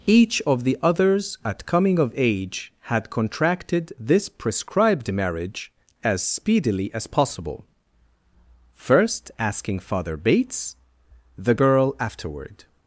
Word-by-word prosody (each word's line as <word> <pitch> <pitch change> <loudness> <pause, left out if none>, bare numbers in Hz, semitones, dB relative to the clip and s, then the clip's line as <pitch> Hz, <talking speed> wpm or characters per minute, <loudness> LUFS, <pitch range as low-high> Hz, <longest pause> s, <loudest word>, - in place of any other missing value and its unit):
Each 230 +2 +6
of 130 -4 +2
the 130 +1 +1
others 190 +4 +2
at - - -6
coming 180 +1 +3
of 130 -7 +1
age 95 -8 -2
had - - -3
contracted 165 - -1
this 190 - +2
prescribed 195 - 0
marriage 90 -2 -4 0.3
as 95 - 0
speedily 105 - 0
as 115 - -5
possible, - - -2 1.1
first 220 - +2
asking 105 -3 -3
father 90 -4 -5
Bates, 250 - 0 0.6
the 95 +6 +2
girl 135 +2 +4
afterward. 95 - -9
130 Hz, 110 wpm, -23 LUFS, -, 1.1 s, Each